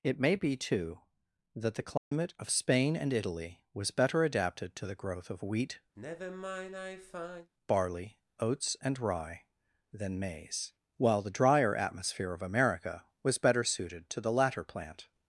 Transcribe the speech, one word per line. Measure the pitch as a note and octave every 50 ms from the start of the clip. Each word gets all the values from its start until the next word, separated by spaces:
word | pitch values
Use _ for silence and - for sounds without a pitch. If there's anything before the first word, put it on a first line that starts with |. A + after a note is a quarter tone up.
| -
It | C#3 B2+ -
may | C3 D3 F#3+
be, | - - C#3+ C3+
too, | B2+ - - C3+ G2+ E2+ E2 E2 - _ _ _ _ _ _ _ _ _ _ _
that | B2 A2 A2+ G#2+
the | - -
climate | - - - _ _ C#3+ D#3 E3+ - - -
of | A#2 -
Spain | - - - - C3 B2+ C3 D3 D#3+
and | D#3 C#3+ C#3 C3
Italy | A2 G2 F#2+ E2+ E2 E2 E2+ F2+ _ _ _ _
was | G#2 G2+ -
better | - - B2+ C3+ - D#3+ E3
adapted | D3+ C3 G#2+ F#2 F2 - - - F2+ _
to | - -
the | F#2+ G2
growth | - - G2 F2+ F2+ F2+ -
of | G2+ F2+ -
wheat, | G2 G#2+ A2 B2+ C3 - - _ _ _ G#2 A2 D3 E3 E3+ F#3 F#3 F#3 F#3 F#3 F#3+ F#3+ F#3 F#3 F#3+ F#3+ F#3+ F#3+ F#3 F#3+ F#3 F#3 - - F3+ E3+ F3 F3+ F3 E3+ _ _ _ _
barley, | - G#2+ G2 F#2 F2+ F2 F2 F2+ G#2+ - _ _ _ _ -
oats | A2+ A2+ C3+ - - - - -
and | - C3+ C#3 B2+
rye, | A#2+ G#2 F2+ E2 D#2 D#2+ E2+ - _ _ _ _ _ _ _ _ _ _
than | - F#2+ G#2 F#2+ F#2+ F#2
maize; | G2 F#2+ E2 D2+ D#2+ - - - - - _ _ _ _ _
while | - B2+ A#2 A2 G2+
the | G2 G#2
drier | G2 - C3 C3 C#3+ D3+ C3 G#2 -
atmosphere | - G2+ - - F#2+ F#2 - - - F#2+ F2+
of | F2 E2+
America | F#2+ F#2 G2 A#2+ C3+ A#2+ F2+ - - F2+ E2+ E2+ - _ _ _
was | - C3+ B2+ -
better | - B2+ A#2+ B2 A#2
suited | - - - F#2 E2 F2 E2+ E2 _
to | - B2
the | G#2+ A2
latter | A#2 B2+ C3+ C3 - -
plant. | E2 - - E2+ E2 D#2 D#2 - - _ _ _ _